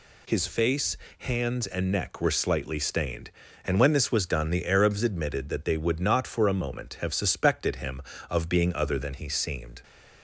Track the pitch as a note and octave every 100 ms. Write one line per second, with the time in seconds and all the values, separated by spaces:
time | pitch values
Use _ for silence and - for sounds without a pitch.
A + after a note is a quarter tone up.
0 | - - - G2+ - - A#2 C#3+ - -
1 | - - - A#2+ A#2+ B2 A2+ F#2 F#2 G2
2 | - - E2+ - - D#2+ C#2 D#2 - -
3 | C#2+ A1+ - - - - - F#2+ C#3 D3
4 | - A2+ F#2 D#2+ D#2 F2+ F2+ F#2+ G#2 G#2
5 | A2+ F2+ D2+ C#2 C#2+ D2+ F2 D#2+ E2 D#2+
6 | F#2+ B2 - - G#2 G2 C#2+ A1+ A1+ -
7 | E2 - G2+ - D3 - D#2 C2 C#2+ C2
8 | - - - F2 E2 F2+ F2 D2+ D2 C#2+
9 | C#2 C2+ D2+ - - C2 A#1 A#1 - -
10 | - -